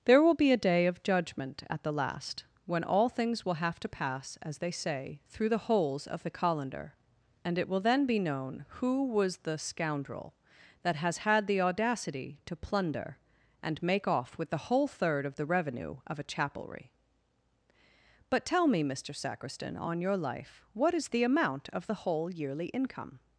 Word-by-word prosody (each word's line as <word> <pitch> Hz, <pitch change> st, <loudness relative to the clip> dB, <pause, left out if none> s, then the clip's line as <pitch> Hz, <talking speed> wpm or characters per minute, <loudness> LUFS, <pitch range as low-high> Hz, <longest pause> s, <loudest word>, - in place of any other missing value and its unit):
There 260 Hz, +4 st, +11 dB
will 335 Hz, +1 st, +9 dB
be 290 Hz, -3 st, +6 dB
a 255 Hz, -, +8 dB
day 175 Hz, -4 st, +5 dB
of 180 Hz, -1 st, -2 dB
judgment 165 Hz, -8 st, -1 dB
at 155 Hz, -, -5 dB
the 155 Hz, -, -1 dB
last, 145 Hz, 0 st, -3 dB, 0.2 s
when 170 Hz, -3 st, 0 dB
all 200 Hz, +7 st, +5 dB
things 235 Hz, -3 st, -1 dB
will 180 Hz, -1 st, +1 dB
have 170 Hz, +1 st, -2 dB
to 220 Hz, -, -5 dB
pass, 135 Hz, -4 st, -5 dB
as 155 Hz, -3 st, -8 dB
they 175 Hz, +4 st, -3 dB
say, 145 Hz, -5 st, -4 dB
through 220 Hz, 0 st, -1 dB
the 225 Hz, -2 st, 0 dB
holes 150 Hz, -, +2 dB
of -, -, -7 dB
the 170 Hz, -, -3 dB
colander, 150 Hz, -5 st, -2 dB, 0.5 s
and 175 Hz, 0 st, -1 dB
it 180 Hz, -, +1 dB
will 190 Hz, +1 st, 0 dB
then 250 Hz, +6 st, +5 dB
be 235 Hz, -4 st, +3 dB
known 140 Hz, -7 st, -3 dB
who 260 Hz, +2 st, +1 dB
was 200 Hz, -6 st, +2 dB
the 160 Hz, -1 st, -4 dB
scoundrel 150 Hz, -2 st, -4 dB, 0.5 s
that 175 Hz, -1 st, +2 dB
has 170 Hz, +2 st, -1 dB
had 215 Hz, -1 st, +4 dB
the 200 Hz, -2 st, +3 dB
audacity 180 Hz, -, 0 dB
to 175 Hz, -, -7 dB
plunder 175 Hz, -1 st, -3 dB, 0.4 s
and 155 Hz, +1 st, -4 dB
make 190 Hz, +4 st, +2 dB
off 160 Hz, -9 st, 0 dB
with 165 Hz, -, -5 dB
the 165 Hz, +7 st, -4 dB
whole 270 Hz, +4 st, +5 dB
third 160 Hz, -, 0 dB
of 140 Hz, -1 st, -6 dB
the 150 Hz, -, -3 dB
revenue 160 Hz, -6 st, -1 dB
of 155 Hz, -, -6 dB
a 145 Hz, -, -6 dB
chapelry! 145 Hz, 0 st, -5 dB, 1.4 s
But -, -, +2 dB
tell 350 Hz, 0 st, +4 dB
me, 240 Hz, -, +4 dB
Mister 135 Hz, 0 st, -4 dB
Sacristan, 145 Hz, -, -7 dB
on 170 Hz, 0 st, -3 dB
your 190 Hz, +3 st, +1 dB
life, 150 Hz, -6 st, -6 dB
what 300 Hz, +10 st, +3 dB
is 320 Hz, -6 st, -1 dB
the 235 Hz, +1 st, +2 dB
amount 240 Hz, -, +2 dB
of 175 Hz, -, -5 dB
the 220 Hz, -3 st, -4 dB
whole 165 Hz, -2 st, 0 dB
yearly 155 Hz, -1 st, -5 dB
income?" 245 Hz, -, -5 dB
175 Hz, 185 wpm, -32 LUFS, 150-215 Hz, 1.4 s, There